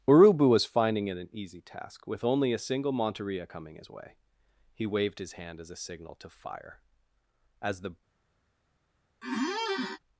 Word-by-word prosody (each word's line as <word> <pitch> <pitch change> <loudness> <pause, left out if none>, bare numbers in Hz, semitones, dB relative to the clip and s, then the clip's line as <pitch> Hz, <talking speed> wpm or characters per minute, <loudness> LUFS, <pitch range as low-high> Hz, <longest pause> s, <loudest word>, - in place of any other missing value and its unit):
Urubu 150 0 +9
was 110 -3 +5
finding 110 -3 0
it 95 -2 -6
an 90 -1 -13
easy 95 -6 -13
task - - -17
with - - -8
only 130 +1 +1
a 115 - -3
single 135 +2 -3
monteria 105 -7 -4
coming 80 -1 -16
his - - -20
way. - - -18 0.6
He 110 - -6
waved 105 -1 -2
his 95 -3 -11
hand 85 -1 -14
as 85 0 -16
a 90 - -15
signal 85 -3 -13
to - - -19
fire. - - -16 0.8
As 100 -3 -5
the 95 -3 -11
100 Hz, 155 wpm, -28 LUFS, 90-120 Hz, 0.8 s, Urubu